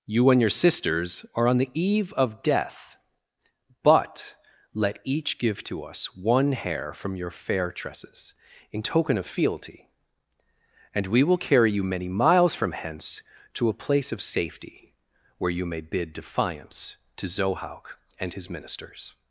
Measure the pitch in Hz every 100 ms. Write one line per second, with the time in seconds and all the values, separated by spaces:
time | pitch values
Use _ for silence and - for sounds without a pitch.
0 | - 110 127 127 113 - 135 - 85 80
1 | 87 - - - 120 123 135 160 185 208
2 | 190 - 127 110 - 123 - - - -
3 | _ _ _ _ _ _ _ _ 143 151
4 | - - - - _ _ _ 107 104 -
5 | 131 143 151 - 117 101 - 87 76 -
6 | - 92 98 123 139 131 92 76 73 -
7 | 98 95 87 - - 98 90 - - -
8 | - - - _ _ - _ 107 - 165
9 | 156 107 - - 143 80 - - _ _
10 | _ _ _ _ _ _ _ _ _ -
11 | 95 117 151 180 - 131 113 104 95 92
12 | 90 95 135 180 175 - 92 - 82 78
13 | - - _ - _ - 117 104 - 143
14 | 135 113 - - 82 - - - _ _
15 | _ _ _ _ 90 87 87 82 78 95
16 | 82 78 - - 98 76 - - - -
17 | _ - 92 - 98 90 80 82 - -
18 | _ - 92 95 87 82 - - 82 -
19 | - _ _